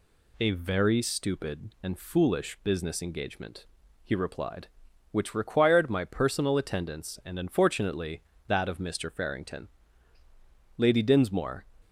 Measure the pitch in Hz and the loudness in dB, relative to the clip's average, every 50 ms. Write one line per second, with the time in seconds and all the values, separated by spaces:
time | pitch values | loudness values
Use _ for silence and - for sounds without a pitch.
0 | _ _ _ _ _ _ - - 117 110 95 87 85 92 95 98 101 104 113 120 | _ _ _ _ _ _ -6 0 0 0 0 0 -2 0 2 4 4 4 4 2
1 | 117 - - - - 104 92 - - 76 - 78 90 107 _ _ - 92 90 - | 0 -2 -4 -2 -2 -2 -4 -2 -4 -8 -8 -8 -12 -16 _ _ -6 -6 -6 -6
2 | - - - 170 170 131 90 69 69 - - _ - 101 98 87 85 82 76 - | -10 -2 2 4 4 4 2 0 -4 -8 -14 _ 0 0 0 0 0 -4 -4 -6
3 | 87 87 80 78 71 - - - - 55 57 - - - _ _ - - - _ | -6 -6 -6 -6 -8 -8 -10 -12 -14 -14 -14 -18 -20 -20 _ _ -20 -20 -20 _
4 | - - 113 92 92 82 - - 71 - - - - - _ - - - _ _ | -4 -2 -2 -2 -2 -4 -4 -6 -8 -8 -8 -12 -16 -18 _ -20 -20 -20 _ _
5 | _ _ - 107 101 - - 110 110 - - 156 151 156 165 175 165 131 104 90 | _ _ -2 -2 -2 0 -4 -6 -6 0 2 4 6 6 6 4 4 2 -2 -4
6 | 90 - - - 127 135 - - 147 139 139 143 135 - - 92 87 80 76 80 | -4 -6 -2 0 0 0 2 0 0 0 0 0 -2 -2 -4 -4 -4 -6 -8 -10
7 | 80 - - - _ 90 90 90 90 90 - - 185 180 - - 104 95 73 80 | -10 -14 -14 -14 _ -8 -8 -6 -8 -2 2 4 4 4 4 0 -2 -2 -2 -4
8 | 82 78 80 - _ _ _ - _ - 101 95 92 95 90 87 92 85 80 - | -6 -6 -8 -10 _ _ _ -20 _ 0 0 0 2 -2 -4 -4 -6 -6 -6 -6
9 | - 82 - - 90 71 69 67 - - - 67 - - _ _ _ _ _ _ | -8 -8 -6 -4 -4 -4 -4 -6 -10 -10 -12 -12 -12 -14 _ _ _ _ _ _
10 | _ _ _ - - - - - - - - _ _ _ - - 117 120 120 117 | _ _ _ -20 -20 -20 -20 -20 -20 -20 -20 _ _ _ -2 4 4 6 6 6
11 | 113 113 135 143 131 101 95 92 76 64 65 - - - - - - _ | 6 6 6 6 6 4 2 -2 -2 -4 -8 -10 -14 -20 -20 -20 -20 _